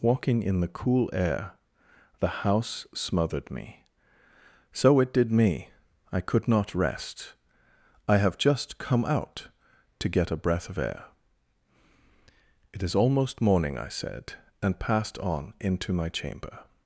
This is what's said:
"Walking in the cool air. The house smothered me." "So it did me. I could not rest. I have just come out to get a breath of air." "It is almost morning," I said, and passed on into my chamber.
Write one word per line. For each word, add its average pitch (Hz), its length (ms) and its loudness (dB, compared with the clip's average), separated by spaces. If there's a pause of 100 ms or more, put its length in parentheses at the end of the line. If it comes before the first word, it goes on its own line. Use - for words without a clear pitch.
"Walking 120 420 2
in 95 160 0
the 87 80 0
cool 123 460 0
air. 87 400 -2 (640)
The - 240 -4
house 104 500 0
smothered 82 580 -2
me." - 340 -12 (880)
"So 139 260 6
it 127 140 2
did 120 180 2
me. 113 380 2 (420)
I 95 100 0
could - 260 0
not 110 280 0
rest. - 580 -4 (760)
I 107 100 6
have 98 200 2
just - 400 0
come 120 280 0
out - 440 -4 (500)
to - 100 -4
get 87 220 2
a 85 40 0
breath 85 340 -2
of 90 80 -8
air." 52 280 -6 (1700)
"It 95 100 -4
is 87 120 -2
almost 131 460 2
morning," 85 360 2
I 55 120 -8
said, - 440 -10 (280)
and 98 180 0
passed 110 400 -2
on 85 400 -4
into 92 340 -2
my 82 160 -2
chamber. - 560 -10 (200)